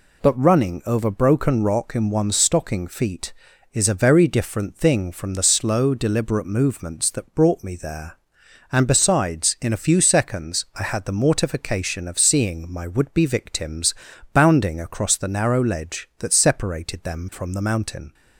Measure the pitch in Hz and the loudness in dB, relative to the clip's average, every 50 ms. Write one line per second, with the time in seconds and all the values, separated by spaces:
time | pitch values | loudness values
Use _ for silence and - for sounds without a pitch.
0 | _ _ _ _ - 143 127 123 127 170 185 160 113 90 87 85 - 117 120 117 | _ _ _ _ 2 2 2 4 4 6 6 6 4 0 -4 -6 -4 -2 -2 0
1 | 110 110 98 - 131 131 151 - - 151 135 113 104 104 101 117 - - - 117 | 0 -2 0 2 4 4 4 4 2 0 2 2 2 2 2 0 -2 -4 -4 -2
2 | 110 104 104 107 101 104 101 - - - - 165 - - 117 92 87 85 - - | -2 0 0 0 0 0 0 0 0 2 2 0 0 -2 -6 -6 -6 -8 -4 -4
3 | 131 104 90 - - - - - _ - _ _ _ _ _ 113 101 110 104 92 | -4 -4 -4 -8 -12 -16 -16 -20 _ -20 _ _ _ _ _ -2 0 0 0 2
4 | 123 123 147 170 180 131 - 123 - - - 110 101 - - - - 160 143 104 | 4 6 6 6 6 4 2 -2 -2 -2 -6 -6 -6 -6 -6 0 2 2 2 2
5 | 92 87 - - - 98 95 95 - - - - - 110 110 117 131 139 135 120 | -2 -4 -8 -8 -8 -6 -4 0 2 2 2 2 0 0 2 2 2 0 0 0
6 | 120 107 104 117 113 - 110 107 - 90 101 117 139 139 120 - - 82 82 76 | -2 0 0 0 0 0 -2 -2 -2 -2 0 0 0 0 0 -4 -10 -12 -8 -4
7 | - - - - - _ _ - 156 165 170 - - 95 90 87 - 78 76 78 | -6 -4 -4 -6 -12 _ _ 2 4 4 2 0 -6 -10 -10 -8 -8 -10 -10 -10
8 | 78 85 - _ _ _ _ _ _ _ - - _ _ - 127 131 123 135 - | -12 -14 -18 _ _ _ _ _ _ _ -20 -20 _ _ 0 0 2 4 2 2
9 | - - 190 151 101 87 82 78 - - - _ - 113 110 - - 156 165 185 | 4 4 2 2 2 -2 -4 -2 -2 -4 -2 _ -2 -2 -2 0 2 2 4 4
10 | 160 - - 160 - - - 90 78 80 87 - - _ _ - 101 - - 107 | 4 4 4 2 2 0 -8 -10 -8 -6 -8 -8 -8 _ _ -8 -6 -4 -4 -6
11 | 98 - 98 101 120 151 160 - - - - 139 - - 117 95 92 - - 98 | -4 -4 -2 2 2 2 2 2 0 -4 -4 -8 -4 -4 -4 -4 -4 -4 -6 -8
12 | 87 90 85 - - - - 147 120 95 85 82 82 85 90 87 85 87 90 117 | -8 -8 -2 0 2 2 4 2 2 0 -2 -8 -10 -8 -8 -8 -8 -4 -2 -2
13 | 139 - _ 165 165 143 123 110 _ - - - 82 78 78 82 85 - - - | -2 0 _ 0 2 2 0 -4 _ -6 -8 -8 -8 -6 -8 -4 -4 -4 -4 -4
14 | - - - - - _ _ 139 151 165 165 143 101 87 78 82 85 - - - | -18 -20 -20 -20 -20 _ _ 6 6 6 6 4 2 0 -4 -6 -10 -12 -8 -6
15 | 107 - - - - 95 98 101 107 117 123 127 127 117 95 80 80 85 - - | -2 -2 -2 -4 -2 -4 -2 -2 0 0 2 0 0 0 -2 -4 -6 -10 -12 -14
16 | - _ _ _ - 120 - - - 151 - - 113 98 85 80 82 - - 87 | -14 _ _ _ -4 0 0 4 4 2 2 2 -4 -6 -6 -8 -10 -10 -12 -10
17 | _ 90 82 82 87 92 - - 95 87 92 98 101 107 110 110 104 - - - | _ -8 -8 -8 -8 -10 -10 -8 -8 -6 -6 -4 -2 -2 -2 -2 -2 -4 -8 -12
18 | 73 71 _ _ _ _ _ | -14 -16 _ _ _ _ _